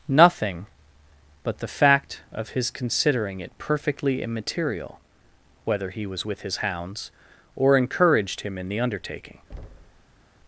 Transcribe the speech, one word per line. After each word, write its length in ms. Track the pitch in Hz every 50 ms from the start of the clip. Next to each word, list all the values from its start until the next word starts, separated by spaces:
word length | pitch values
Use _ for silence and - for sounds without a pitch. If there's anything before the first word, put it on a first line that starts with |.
| _
Nothing 580 | - 135 147 165 175 - - - 101 90 85 107 - _ _ - - _ - _ - - - _ - - _ _
but 160 | 117 107 -
the 80 | -
fact 540 | - - - 151 143 139 139 - - - - - _
of 180 | - 113 117 -
his 200 | - 131 120 -
considering 680 | _ - 127 117 - - - 156 135 120 107 98 95 95
it 160 | 87 82 _ _
perfectly 640 | - - 151 147 - 156 139 - - 143 131 -
immaterial 760 | - 117 113 113 107 - - 170 165 139 107 85 69 - - - _ _ _ _ _ - _ _ _ _ _ _ _
whether 260 | 113 107 98 98 90
he 160 | - 110 107
was 180 | 98 95 90 -
with 160 | 107 101 -
his 160 | - 98 -
hounds 540 | - - 101 90 85 87 92 104 - - - _ _ - - - _ _ _ _
or 220 | - 135 139 139
encouraged 640 | 131 127 123 - - 180 170 147 113 98 98 - -
him 160 | - 104 98
in 120 | 92 92 92
the 100 | 101 110
undertaking. 600 | 123 123 110 92 - - 80 - - - - - - _ - - - - - - - - _ - _ _ _ _ _ _ _ _ -